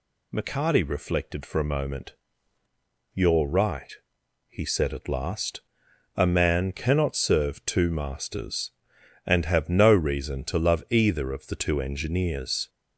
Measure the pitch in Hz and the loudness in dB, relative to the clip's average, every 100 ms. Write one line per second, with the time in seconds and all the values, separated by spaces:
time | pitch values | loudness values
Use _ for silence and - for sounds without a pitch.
0 | _ _ _ 110 - 135 160 147 71 71 | _ _ _ -8 -6 -4 2 2 0 -6
1 | - 80 - 76 - 80 73 71 69 67 | -2 -4 -2 -10 -4 -2 -2 -2 -4 -8
2 | - _ _ _ _ _ _ _ _ _ | -10 _ _ _ _ _ _ _ _ _
3 | _ - 87 82 71 87 104 71 - - | _ 0 4 4 2 0 0 -4 -12 -20
4 | _ _ _ _ _ - 78 - 71 67 | _ _ _ _ _ -10 -6 -2 -2 -2
5 | - 67 73 104 - - _ _ _ _ | -6 -4 -4 -6 -8 -10 _ _ _ _
6 | _ - 92 87 87 87 95 - 123 147 | _ 0 2 4 2 2 -2 -2 0 2
7 | 151 - - 82 71 - - - 87 80 | 0 -2 0 2 2 -4 -2 0 2 0
8 | 71 65 - 62 53 - - _ _ _ | -6 -8 -8 -8 -8 -8 -10 _ _ _
9 | - _ - 90 78 85 78 90 107 104 | -20 _ 2 2 4 0 2 6 8 6
10 | 73 71 71 67 69 85 82 82 - 117 | 4 -2 -4 -6 -2 0 2 2 2 2
11 | 107 78 65 67 - - - 73 67 69 | 4 2 -4 -6 -8 -6 -2 -2 -2 -4
12 | 76 90 90 71 62 - - _ _ | -2 -2 -2 -4 -4 -6 -8 _ _